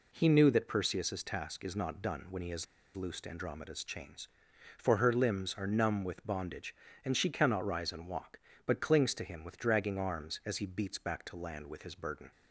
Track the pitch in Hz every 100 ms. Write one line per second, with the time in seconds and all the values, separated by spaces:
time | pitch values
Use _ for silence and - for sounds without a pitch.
0 | _ - 165 151 147 113 - 107 - 98
1 | - 95 - 92 78 - 95 95 82 87
2 | 101 71 87 92 87 85 - _ _ 98
3 | 92 - - 85 90 76 80 78 - -
4 | 69 - - _ _ _ - - - 107
5 | 123 120 123 98 92 - 98 107 110 104
6 | 92 85 - 95 92 - - - - -
7 | 131 131 - - 143 104 98 85 85 82
8 | 85 85 - - _ - - 120 - 156
9 | 127 - 98 82 82 - 117 110 101 95
10 | 95 85 - - 107 - 95 90 98 -
11 | 95 82 - 87 85 76 73 76 90 -
12 | 80 76 - _ _